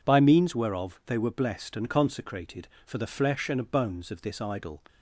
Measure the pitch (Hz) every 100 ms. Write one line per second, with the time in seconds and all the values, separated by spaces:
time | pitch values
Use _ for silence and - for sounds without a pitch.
0 | - 139 143 160 175 120 113 92 92 -
1 | - 120 117 - 123 98 - 113 113 147
2 | 143 - - 95 - - - _ _ 110
3 | 113 - 139 139 - 131 117 139 113 87
4 | 87 90 107 - 104 101 82 76 _ _